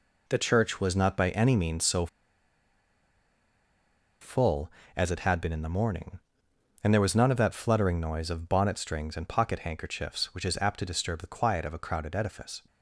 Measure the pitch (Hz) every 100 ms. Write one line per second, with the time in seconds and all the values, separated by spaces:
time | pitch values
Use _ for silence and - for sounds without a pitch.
0 | _ _ _ 127 - 117 107 - 95 92
1 | 95 - 92 - 120 117 82 80 - 92
2 | 87 _ _ _ _ _ _ _ _ _
3 | _ _ _ _ _ _ _ _ _ _
4 | _ _ - - 120 73 78 - - -
5 | 87 87 95 87 82 80 80 90 113 92
6 | - - _ _ _ _ _ _ 107 107
7 | 98 113 127 123 107 - - 110 95 85
8 | 80 80 80 82 82 95 101 - - 78
9 | 76 - 76 - 113 - 85 80 - -
10 | 76 - - - 92 87 101 - 92 87
11 | - 82 - - 117 90 78 80 - 80
12 | 76 95 104 - - - _ _